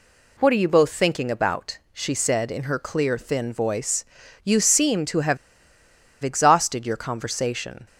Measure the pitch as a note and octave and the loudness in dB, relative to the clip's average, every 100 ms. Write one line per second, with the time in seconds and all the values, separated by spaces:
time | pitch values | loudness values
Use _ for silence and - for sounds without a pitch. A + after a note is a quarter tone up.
0 | _ _ _ - C#4 A#3 F3 E3 D3 - | _ _ _ 2 2 4 4 6 4 2
1 | F3 D#3 B2 A#2 G2+ F2+ - - _ - | 0 0 -4 0 0 -2 -10 -18 _ -10
2 | - C3+ - A#2 A#2 - C3+ C3 - D#3 | -6 -2 0 0 -2 -6 -6 -6 -4 -2
3 | C#3 A#2+ - C3+ A#2+ A#2 A2+ G#2+ - - | -2 -2 -4 -4 -4 -2 -2 -2 -4 -6
4 | - - - - - G#3+ - - D4+ G3+ | -8 -20 -20 -10 0 2 4 2 2 0
5 | D3+ E3+ D3+ C3+ _ _ _ _ _ _ | 0 -2 0 -2 _ _ _ _ _ _
6 | _ _ C3+ - D3 E3 - B2 A#2 A2 | _ _ -6 2 4 4 2 -4 -4 -6
7 | - A#2 A#2 - B2 B2 - - A#2 | -6 -8 -6 -4 -4 -4 -10 -16 -20